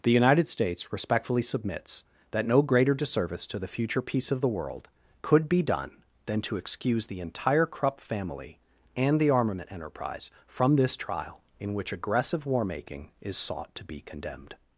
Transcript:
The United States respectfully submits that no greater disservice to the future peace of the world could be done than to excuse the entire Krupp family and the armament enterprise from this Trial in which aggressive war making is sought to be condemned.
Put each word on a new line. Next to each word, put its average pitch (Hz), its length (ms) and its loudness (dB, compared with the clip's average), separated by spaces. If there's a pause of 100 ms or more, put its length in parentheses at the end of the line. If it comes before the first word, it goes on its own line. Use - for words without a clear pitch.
The 120 80 4
United 131 360 6
States - 440 -2
respectfully 117 520 0
submits 104 600 -4 (280)
that 110 160 -2
no 127 160 6
greater 131 320 4
disservice 92 520 0
to 104 120 -6
the 92 80 -6
future 117 340 -2
peace - 300 -2
of 131 100 -2
the 131 60 0
world 76 420 -6 (320)
could 156 280 4
be 180 120 4
done 78 300 -2 (340)
than 107 180 -2
to 110 140 -4
excuse 113 500 -2
the 95 120 -8
entire 131 460 0
Krupp 139 340 -2
family 80 600 -8 (360)
and 143 240 2
the 151 120 4
armament 110 400 2
enterprise 78 600 -8 (160)
from 139 300 4
this 131 180 2
Trial - 460 -8 (180)
in 101 140 -6
which 101 180 -4
aggressive 117 540 0
war 127 180 0
making 76 560 -6
is 98 180 -4
sought - 380 -2
to - 80 -12
be 76 160 -10
condemned. 67 560 -12 (220)